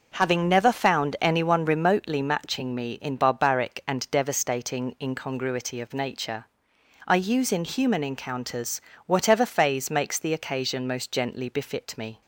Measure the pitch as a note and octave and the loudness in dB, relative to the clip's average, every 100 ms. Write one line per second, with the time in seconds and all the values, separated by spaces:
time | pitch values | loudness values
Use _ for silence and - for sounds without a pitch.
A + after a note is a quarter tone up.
0 | _ - F3+ F3 F3 F#3 A#3 - G3+ E3 | _ -2 2 4 6 6 4 4 2 4
1 | C#3+ C3 E3 E3 E3 E3+ D#3+ D#3 F3 G#3 | 2 0 2 2 2 2 2 2 4 2
2 | - D3 C#3 D3 - - B2+ B2 A#2+ - | 0 -4 0 -2 -2 -6 -4 -4 -6 -6
3 | D3 C3 C3+ B2 C#3+ C3 A#2+ - - C3 | -6 2 2 4 2 2 0 -6 -6 -6
4 | - C#3+ C3+ C3 - B2 - B2+ B2+ - | 0 0 0 -2 -2 -2 -4 -4 -6 -6
5 | C3+ B2+ C3+ C3 C3 B2 - A#2+ A#2+ C3+ | -6 -6 -6 -4 -4 -4 -6 -10 -8 -4
6 | C#3 - - A2 - _ _ _ _ _ | -4 -6 -8 -8 -12 _ _ _ _ _
7 | - F#3 F#3 B3 B3+ G3+ G3+ - C4 F#3 | 0 0 2 0 2 -2 -2 0 2 2
8 | C#3 C3+ - B2+ B2 B2 A#2+ - - - | -2 -6 -6 -6 -6 -6 -6 -8 -12 -20
9 | - F3+ - A3 B3 - D3 C3+ - D3+ | 0 2 6 4 4 4 2 2 -2 -2
10 | C#3+ - E3 D#3 - C3+ B2+ C3 B2+ B2+ | -2 -4 -2 -4 -4 -4 -2 -4 -4 -4
11 | - - A#2+ - B2+ - - C3+ - - | -2 -2 -2 -4 -4 -6 -4 -8 -8 -10
12 | A2 A2 | -10 -10